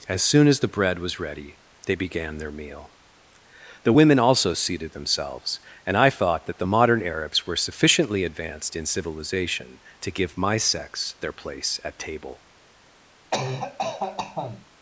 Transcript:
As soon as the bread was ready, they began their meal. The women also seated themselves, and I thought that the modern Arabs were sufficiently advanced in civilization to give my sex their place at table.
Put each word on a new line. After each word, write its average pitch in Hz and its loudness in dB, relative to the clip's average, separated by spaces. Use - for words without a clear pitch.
As 95 0
soon 147 6
as 143 4
the 117 0
bread 92 0
was 87 -6
ready, 73 -10
they 101 0
began 82 -6
their 76 -8
meal. 73 -14
The 120 6
women 147 8
also 123 4
seated 80 -2
themselves, 71 -6
and 92 2
I 131 8
thought 87 0
that - -10
the 92 -2
modern 113 4
Arabs 80 -4
were 85 -4
sufficiently 104 2
advanced 80 -6
in 80 -6
civilization 82 -4
to - -6
give 90 -2
my 101 2
sex - -4
their 78 -4
place - -8
at 76 -10
table. 69 -12